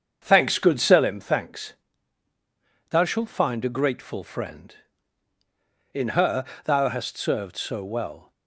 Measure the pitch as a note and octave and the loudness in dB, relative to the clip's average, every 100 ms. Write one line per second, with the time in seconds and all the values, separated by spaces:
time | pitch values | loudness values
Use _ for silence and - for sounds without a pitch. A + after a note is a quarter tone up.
0 | _ _ - F#3+ C3 - F#3 C3+ - F3 | _ _ 4 4 4 2 2 2 6 6
1 | A#2+ G2 - C#3+ F2 - - - _ _ | 6 -2 -2 -4 -2 -14 -16 -18 _ _
2 | _ _ _ _ _ _ _ _ _ E3 | _ _ _ _ _ _ _ _ _ 0
3 | F3 A3+ A#3 - C#3+ A#2 B2 A#2+ C#3 C3 | 0 -2 -6 -2 -2 0 -4 0 -2 -2
4 | - G#2+ F2+ - F2 D2+ E2+ - _ _ | -8 -10 -8 -8 -8 -10 -20 -20 _ _
5 | _ _ _ _ _ _ _ _ _ C#3+ | _ _ _ _ _ _ _ _ _ -6
6 | A#2+ D#3 F3 A2 C3 - - C#3+ C3+ A#2+ | -2 2 0 0 -6 -10 -2 0 0 -2
7 | - - - B2 G2 - - A#2 G2 A#2 | -8 -6 -4 -2 -4 -10 -8 -8 -6 -6
8 | F#2 E2 _ _ | -6 -12 _ _